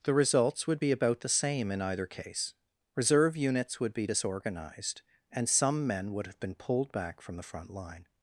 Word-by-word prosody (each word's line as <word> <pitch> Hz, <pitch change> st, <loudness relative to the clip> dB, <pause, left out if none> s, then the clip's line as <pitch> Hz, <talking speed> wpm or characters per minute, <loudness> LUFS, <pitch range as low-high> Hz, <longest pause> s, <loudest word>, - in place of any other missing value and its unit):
The 145 Hz, -, +2 dB
results 140 Hz, -1 st, +4 dB
would 160 Hz, -1 st, -1 dB
be 145 Hz, -2 st, +2 dB
about 120 Hz, -3 st, +2 dB
the -, -, -7 dB
same 135 Hz, -8 st, +2 dB
in 100 Hz, 0 st, -4 dB
either 95 Hz, 0 st, -3 dB
case -, -, -6 dB, 0.4 s
reserve 150 Hz, +5 st, +5 dB
units 130 Hz, -3 st, -1 dB
would 115 Hz, -4 st, -2 dB
be 110 Hz, -3 st, -3 dB
disorganized, 95 Hz, -6 st, -4 dB, 0.3 s
and 120 Hz, -1 st, -3 dB
some 140 Hz, +4 st, +4 dB
men 100 Hz, -3 st, -3 dB
would 105 Hz, -1 st, -5 dB
have 95 Hz, +2 st, -18 dB
been 95 Hz, -, -7 dB
pulled 130 Hz, +5 st, -2 dB
back 90 Hz, -7 st, -6 dB
from 90 Hz, -, -12 dB
the 85 Hz, -, -11 dB
front -, -, -13 dB
line. 90 Hz, -3 st, -13 dB
115 Hz, 195 wpm, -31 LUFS, 95-135 Hz, 0.4 s, reserve